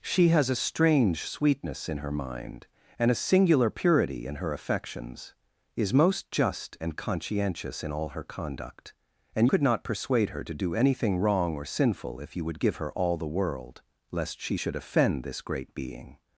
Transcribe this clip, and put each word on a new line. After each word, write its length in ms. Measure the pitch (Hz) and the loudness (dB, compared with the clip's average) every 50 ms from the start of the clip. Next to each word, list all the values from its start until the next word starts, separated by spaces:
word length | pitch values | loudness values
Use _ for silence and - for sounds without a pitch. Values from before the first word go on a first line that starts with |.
| - | -8
She 260 | - - - 175 165 | -2 2 4 6 6
has 200 | 165 160 135 120 | 6 4 4 2
a 60 | 131 | 0
strange 720 | - - - _ - 160 160 156 143 120 98 82 76 - | -2 -2 -6 _ 2 4 6 6 6 4 4 2 0 -4
sweetness 600 | - - - 147 147 139 - - 78 69 - - | -10 -4 2 2 2 2 2 -2 -8 -6 -6 -4
in 120 | - 78 73 | -4 -4 -4
her 120 | 73 73 | -2 -2
mind, 540 | 73 73 71 64 62 60 57 55 57 60 - _ _ _ _ _ _ | -2 -2 -4 -4 -6 -8 -8 -10 -12 -14 -16 _ _ _ _ _ _
and 140 | - 120 120 | 0 2 2
a 40 | 120 | 2
singular 540 | - - - 185 185 196 170 160 131 120 110 | 0 2 4 6 6 6 6 6 6 4 2
purity 560 | - - - 175 170 135 92 69 69 58 58 | 0 0 2 4 4 4 2 0 -2 -6 -6
in 100 | 67 73 | -8 -6
her 160 | 71 90 82 | -4 -4 -4
affections; 840 | 71 - - - 113 95 - - - - 60 60 62 - - - _ _ _ _ _ _ _ _ _ | -4 -4 -2 -4 -4 -4 -4 -8 -10 -10 -10 -10 -12 -14 -16 -20 _ _ _ _ _ _ _ _ _
is 180 | - 110 95 110 | -2 -2 2 4
most 380 | 139 156 190 190 - - _ | 6 6 4 2 0 -8 _
just 440 | - - 131 98 - - - - - - | 0 0 0 0 0 -6 -12 -16 -10 -6
and 160 | 80 82 80 | -6 -6 -6
conscientious 880 | - - - 98 85 - - 107 101 101 98 87 - - 71 71 - - | -4 -4 -4 -4 -4 -4 -2 -2 0 0 0 -2 -4 -8 -8 -8 -6 -6
in 80 | 76 | -4
all 180 | 76 76 78 73 | -4 -4 -4 -4
her 140 | - 78 76 | -6 -8 -10
conduct; 720 | - - - 85 76 69 65 60 62 - - _ - - _ _ _ _ _ _ _ _ | -8 -8 -6 -6 -6 -6 -6 -8 -12 -12 -16 _ -20 -20 _ _ _ _ _ _ _ _
and 120 | 110 113 | 4 4
could 160 | 123 - 170 | 4 4 4
not 240 | 143 131 117 - _ | 4 2 2 0 _
persuade 440 | - 110 - - - 131 117 107 90 | -6 -6 -6 -2 0 2 2 2 0
her 140 | - 73 - | -2 -8 -8
to 100 | - 80 | -8 -4
do 220 | 76 98 87 85 | -4 -2 -2 2
anything 420 | 110 123 139 131 - 135 104 95 | 2 2 2 2 2 0 0 0
wrong 380 | 90 95 104 104 95 87 85 80 | 2 2 2 2 2 2 0 -2
or 80 | 71 76 | -4 -6
sinful, 560 | - - - 143 120 95 - - 64 60 64 | -8 0 2 2 2 2 0 -6 -10 -8 -8
if 160 | 71 - - | -12 -8 -6
you 80 | - 80 | -6 -4
would 160 | 80 80 76 | -4 -4 0
give 160 | - 107 - | 0 0 0
her 160 | - 80 73 | 0 -6 -6
all 240 | - - 92 87 87 | -2 -2 0 0 0
the 100 | 78 80 | -2 -4
world, 560 | 76 78 92 98 82 71 65 62 62 62 - _ _ _ _ _ _ | -4 -2 -2 -2 -2 -4 -6 -10 -14 -18 -20 _ _ _ _ _ _
lest 300 | - 85 80 - - - | -6 -6 -6 -6 -8 -12
she 160 | - - 107 | -6 -4 -4
should 200 | 87 - - 71 | -2 -2 -4 -4
offend 480 | 73 - - - 165 139 110 80 65 62 | -6 -10 -2 0 2 2 2 0 -2 -4
this 160 | 67 64 - | -8 -10 -10
Great 360 | - - 80 67 65 _ _ | -8 -6 -6 -6 -6 _ _
Being. 420 | 69 67 65 60 62 - - - _ _ _ _ | -8 -8 -8 -8 -12 -14 -16 -18 _ _ _ _